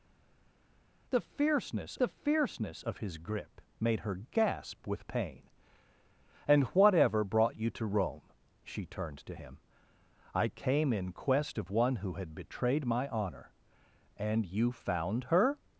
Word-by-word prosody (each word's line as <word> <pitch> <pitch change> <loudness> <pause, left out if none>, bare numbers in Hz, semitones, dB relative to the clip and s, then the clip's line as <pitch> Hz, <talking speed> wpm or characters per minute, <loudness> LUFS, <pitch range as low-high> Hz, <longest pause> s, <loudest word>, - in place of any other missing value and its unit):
The 250 - +4
fierceness 295 -2 -1
the 250 - +3
fierceness 285 - -1
of - - -5
his 90 -6 -6
grip 105 +6 -7 0.2
made 115 0 +2
her 100 -3 -4
gasp 135 - -1
with - - -4
pain. - - -5 1.0
"And 145 -1 +7
whatever 180 - +6
brought 110 +3 +3
you 115 +1 -1
to 115 - -5
Rome?" 100 -2 -2 0.3
she - - -7
turned 75 -3 -7
to - - -10
him. - - -13 0.7
"I - - +2
came 140 0 +1
in 95 -4 -2
quest 135 +9 0
of 90 - -4
one 120 +5 +2
who 95 -2 -4
had 85 -2 -7
betrayed 125 - -1
my 120 +4 +1
honor." 95 - -5 0.6
"And 105 0 0
you 110 +7 +1
found 110 0 -2
her?" 205 - +4
115 Hz, 140 wpm, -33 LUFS, 100-145 Hz, 1.0 s, And